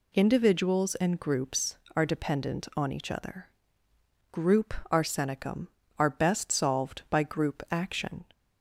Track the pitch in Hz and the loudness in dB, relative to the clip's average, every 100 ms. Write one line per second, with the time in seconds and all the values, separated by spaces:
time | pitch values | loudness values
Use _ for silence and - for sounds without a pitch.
0 | _ 196 208 254 226 185 185 185 190 - | _ 4 6 6 6 4 2 0 0 0
1 | 180 175 151 135 135 - - - - - | -2 0 -2 -2 -2 -4 -6 -8 -6 -2
2 | 156 160 - 143 131 127 - - 139 139 | 0 -2 -2 -2 -2 -6 -6 -4 -4 -4
3 | - - - 185 - _ _ _ _ _ | -8 -8 -8 -14 -20 _ _ _ _ _
4 | _ _ _ - 165 214 220 - - 165 | _ _ _ -4 4 4 2 -8 0 0
5 | 160 - 139 135 135 - 175 _ _ - | 0 -4 -4 -6 -8 -10 -12 _ _ 0
6 | 151 - 160 214 - - 147 131 131 - | 0 4 2 2 -4 -2 0 0 -2 -10
7 | - 151 147 - 151 - - 170 190 - | -2 0 0 -2 -2 -2 -6 -4 -4 -6
8 | - - - _ _ _ | -8 -10 -18 _ _ _